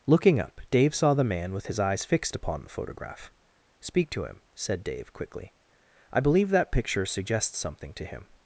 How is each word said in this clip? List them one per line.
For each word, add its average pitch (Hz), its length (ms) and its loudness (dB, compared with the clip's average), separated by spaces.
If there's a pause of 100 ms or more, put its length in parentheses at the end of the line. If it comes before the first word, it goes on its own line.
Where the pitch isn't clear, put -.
Looking 160 320 6
up, - 220 -6 (100)
Dave 139 240 4
saw 147 180 4
the 139 100 2
man 92 300 -2
with 95 140 -6
his 104 120 -4
eyes 98 260 0
fixed - 300 0
upon 73 280 -6
the - 60 -18
photograph. - 640 -10 (500)
"Speak - 300 -2
to 85 140 -6
him," - 160 -14 (140)
said 90 280 -6
Dave, 64 300 -8
quickly. - 400 -12 (580)
"I - 80 2
believe 160 300 4
that 190 220 2
picture 101 340 0
suggests 104 540 -2
something 73 340 -10
to - 120 -10
him." 60 220 -14 (180)